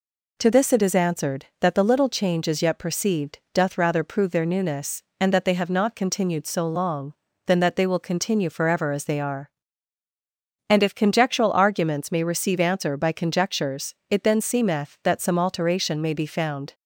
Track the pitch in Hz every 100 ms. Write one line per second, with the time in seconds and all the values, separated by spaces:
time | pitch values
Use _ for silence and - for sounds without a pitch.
0 | _ _ _ _ 233 262 277 240 196 185
1 | 175 170 143 135 - _ 180 196 202 254
2 | 269 - 190 165 160 151 165 156 - -
3 | 208 165 143 - _ - 185 - 170 170
4 | 156 - 190 170 165 190 185 143 147 -
5 | _ _ 190 190 190 180 175 180 220 -
6 | 185 - 185 160 - 180 165 165 185 147
7 | 139 - _ _ - 180 175 - 185 180
8 | - 175 - 220 170 - 160 170 151 143
9 | - 147 143 139 143 _ _ _ _ _
10 | _ _ _ _ _ _ _ 214 196 -
11 | 208 214 254 - 214 175 202 196 160 147
12 | - 170 165 170 - 185 170 190 156 143
13 | 160 - 170 165 190 - 143 135 - _
14 | _ 202 220 220 - 247 220 151 147 _
15 | 185 180 - 175 180 185 170 185 - 151
16 | 160 160 151 - 156 143 139 _